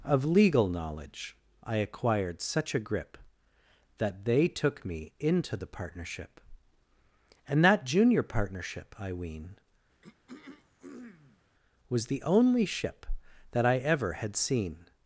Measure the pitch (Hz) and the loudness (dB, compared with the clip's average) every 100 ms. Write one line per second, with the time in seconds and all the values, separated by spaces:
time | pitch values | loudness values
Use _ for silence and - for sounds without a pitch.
0 | - 139 143 180 208 135 98 87 80 78 | 2 0 4 6 6 6 2 0 -4 -8
1 | 73 - - _ _ _ - 110 101 - | -12 -14 -16 _ _ _ -4 -2 -2 -2
2 | 120 107 92 85 - 160 151 131 107 101 | 0 0 -2 -6 -4 -4 -2 -4 -2 -4
3 | - - - _ _ _ _ _ _ _ | -6 -18 -20 _ _ _ _ _ _ _
4 | 107 95 104 123 170 - 147 - 95 80 | -6 -4 0 2 2 0 -2 -2 -8 -8
5 | 78 _ 151 175 - 98 90 - 87 90 | -10 _ 0 0 -2 -8 -8 -10 -10 -10
6 | 85 - - - - - _ _ _ _ | -12 -10 -12 -18 -20 -20 _ _ _ _
7 | _ _ _ _ - 143 175 202 127 165 | _ _ _ _ -2 4 6 4 2 4
8 | 240 196 - 113 98 92 - - - - | 4 4 2 -2 -2 -4 -8 -10 -14 -10
9 | 98 90 87 78 85 98 _ _ _ _ | -8 -6 -8 -8 -12 -16 _ _ _ _
10 | - _ _ 269 277 - _ _ 269 240 | -20 _ _ -20 -20 -20 _ _ -18 -16
11 | 240 170 139 107 _ _ _ _ _ 123 | -18 -20 -20 _ _ _ _ _ _ -4
12 | 113 139 - 202 254 247 196 - 92 - | -2 -4 4 6 6 4 0 -2 -6 -6
13 | - - - - - 120 120 127 135 160 | -4 -4 -6 -20 -4 2 2 2 0 0
14 | 98 80 110 101 - 127 92 78 87 _ | 0 -2 -6 -4 0 0 -2 -6 -18 _